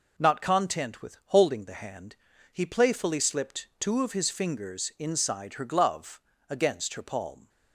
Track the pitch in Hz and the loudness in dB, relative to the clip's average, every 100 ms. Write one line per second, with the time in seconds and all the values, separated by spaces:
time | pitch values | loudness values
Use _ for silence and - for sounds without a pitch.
0 | _ _ 156 147 - 190 190 165 127 - | _ _ 2 2 2 2 2 -4 -6 -8
1 | 123 - _ 196 180 117 98 92 107 95 | -16 -16 _ 6 8 2 -8 -12 -12 -14
2 | 95 - _ _ _ - 175 - 247 - | -16 -20 _ _ _ -4 -2 4 4 4
3 | 180 151 - 147 131 - - _ 196 240 | -2 0 0 -2 -4 -10 -12 _ 0 0
4 | 262 196 - - 185 135 98 92 - - | 0 -2 -2 -2 -4 -2 -8 -6 -8 -6
5 | 151 160 - 98 101 - 123 165 147 78 | -4 -2 -2 -4 -8 -10 -2 2 2 0
6 | - - _ _ _ 135 156 98 - - | -14 -20 _ _ _ 0 0 0 -8 -8
7 | - 127 87 67 - _ _ | -6 -4 -4 -10 -20 _ _